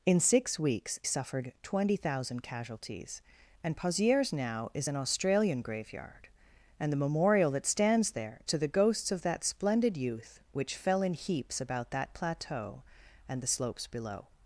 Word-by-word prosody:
In 180 -1 +6
six 245 +9 +5
weeks 140 - -1
suffered 130 -2 -2
twenty 200 0 +1
thousand 130 -7 -4
casualties, 120 -2 -9 0.4
and 165 -2 -2
Pozieres 225 - +3
now 115 -6 -4
is 145 +1 -1
an 145 -1 -2
Australian 190 - +2
graveyard, 110 -2 -10 0.5
and 150 -1 0
the 145 - 0
memorial 160 +5 +4
that 140 0 -3
stands 215 0 +4
there 110 -1 -8
to 165 - +1
the 155 - +1
ghosts 205 +7 +3
of 185 -4 -2
that 175 -2 -2
splendid 220 +1 +2
youth 120 -4 -6
which 135 0 -3
fell 190 0 +1
in 185 -2 0
heaps 150 -5 -3
about 125 -2 -5
that 135 -1 -3
plateau 165 -2 -6 0.5
and 130 -1 -5
the 125 0 +2
slopes 120 -3 -2
below. 110 -4 -9
150 Hz, 160 wpm, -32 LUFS, 125-195 Hz, 0.5 s, In